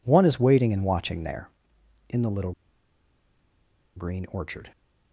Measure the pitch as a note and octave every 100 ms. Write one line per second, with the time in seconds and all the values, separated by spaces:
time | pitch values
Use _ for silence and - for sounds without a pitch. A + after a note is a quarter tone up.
0 | A#2+ D#3+ F3+ B2+ B2 C3+ A#2+ G2 F#2+ F2
1 | - E2+ D#2+ C2 - _ _ _ _ _
2 | _ B2 A2+ G2+ F#2 F2 _ _ _ _
3 | _ _ _ _ _ _ _ _ _ -
4 | F2 F#2 F2+ G2 D#2+ - - _ _ _
5 | _